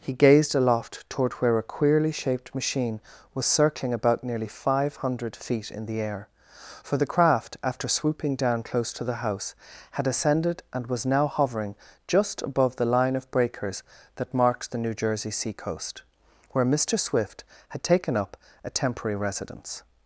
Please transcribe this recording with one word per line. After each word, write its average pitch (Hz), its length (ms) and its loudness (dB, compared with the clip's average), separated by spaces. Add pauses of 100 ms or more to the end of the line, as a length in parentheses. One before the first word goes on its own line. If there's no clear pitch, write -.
He 131 100 -4
gazed 147 420 8
aloft 123 560 0
toward 127 220 0
where 117 260 2
a 110 40 -2
queerly 151 480 2
shaped - 440 -4
machine 123 460 -2 (340)
was 131 100 -2
circling 151 480 0
about 117 300 2
nearly 117 240 -4
five 139 480 -2
hundred 120 400 -4
feet 113 340 -6
in 107 180 -8
the 110 120 -4
air, 104 300 -6 (540)
for 139 160 -2
the 139 80 4
craft, 156 560 2
after 127 260 -4
swooping 151 460 -2
down 120 280 0
close 120 300 -2
to - 120 -8
the 117 120 -4
house, 107 380 -4 (380)
had 131 140 -2
ascended 160 540 0 (100)
and 127 140 -6
was 123 220 -2
now 139 200 2
hovering 117 480 0 (320)
just - 360 2
above 131 340 0
the 123 80 2
line 127 300 2
of 131 160 -6
breakers 120 520 -2 (340)
that - 180 -6
marked 123 360 2
the 120 60 -4
New 117 160 -2
Jersey 110 380 -2
seacoast, - 720 -8 (500)
where 127 120 2
Mister 151 340 2
Swift - 440 -2 (260)
had - 140 -10
taken 175 340 2
up 98 200 -2 (260)
a - 60 -2
temporary 113 480 -2
residence. - 680 -6 (220)